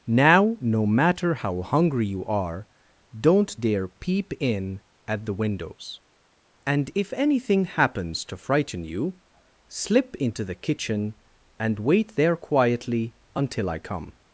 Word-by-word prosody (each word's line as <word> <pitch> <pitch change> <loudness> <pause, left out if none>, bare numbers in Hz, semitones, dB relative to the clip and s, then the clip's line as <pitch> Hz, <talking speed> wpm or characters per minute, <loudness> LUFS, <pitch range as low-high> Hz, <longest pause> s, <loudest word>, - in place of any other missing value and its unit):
Now 170 - +7
no 110 -2 +1
matter 170 - +3
how 90 -8 -4
hungry 135 - +2
you 95 -2 -5
are 95 -2 -3 0.5
don't 165 - +4
dare 105 -5 0
peep 185 - -4
in 100 -7 -2 0.3
at 110 0 -4
the 105 - -3
windows. 100 -5 -6 0.7
And 140 0 0
if 200 -1 -1
anything 255 -9 +2
happens 95 - 0
to - - -10
frighten 135 - -1
you 95 - -5 0.5
slip 255 +5 +1
into 115 -5 -3
the 90 -2 -7
kitchen 110 - -3 0.4
and 110 -1 -1
wait 205 - +2
there 165 +3 +4
quietly 120 -5 0 0.2
until 135 -9 -2
I 80 -1 -5
come." - - -9
120 Hz, 135 wpm, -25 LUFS, 105-170 Hz, 0.7 s, Now